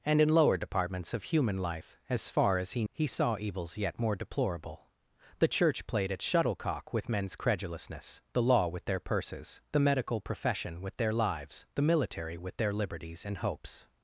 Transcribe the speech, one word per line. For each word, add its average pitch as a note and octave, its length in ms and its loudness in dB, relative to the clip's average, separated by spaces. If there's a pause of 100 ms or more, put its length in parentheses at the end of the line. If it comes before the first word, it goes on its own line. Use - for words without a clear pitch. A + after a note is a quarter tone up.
And D3+ 160 4
in D3+ 100 6
lower D3+ 280 6
departments F2+ 560 -2
of - 120 -6
human A#2+ 320 2
life, E2+ 400 -4 (120)
as B2 200 0
far G#2 280 4
as F#2 140 -2
he A#2 200 0
he D3+ 140 -2
saw B2 320 0
evils F2+ 380 -4
yet G2 240 -4
more A2 160 2
deplorable. F2 720 -4 (540)
The D#3+ 80 6
Church - 380 2
played G2 260 0
at F#2 100 -4
shuttlecock G#2 720 0
with A2+ 160 -2
men's G2 260 0
credulousness, F2 880 -4 (120)
the B2+ 80 2
law A#2 260 4
with F2 180 -4
their F#2+ 140 0
purses, - 640 -4 (100)
the D3 80 2
medical C3+ 400 2
profession G2 600 -4
with F#2 160 -6
their A2 160 2
lives, F2+ 600 -2
the C#3+ 80 0
military A2 560 0
with F2+ 200 -8
their G#2 160 0
liberties E2 520 -4
and G2+ 120 -4
hopes. - 480 -4 (180)